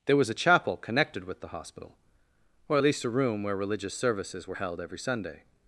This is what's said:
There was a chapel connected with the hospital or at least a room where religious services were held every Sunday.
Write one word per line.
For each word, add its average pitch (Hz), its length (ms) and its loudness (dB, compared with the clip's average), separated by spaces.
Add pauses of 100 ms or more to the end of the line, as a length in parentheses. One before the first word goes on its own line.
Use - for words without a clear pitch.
There 143 120 6
was 131 120 4
a 113 40 -2
chapel 156 440 4
connected 113 480 -2
with 90 160 -8
the 90 80 -12
hospital - 480 -12 (720)
or 147 60 4
at 139 80 4
least 143 200 2
a 127 60 0
room 117 320 0
where 101 140 -2
religious 98 420 -4
services 98 500 -2
were 92 120 -8
held 87 260 -6
every 85 180 -10
Sunday. 95 440 -6 (260)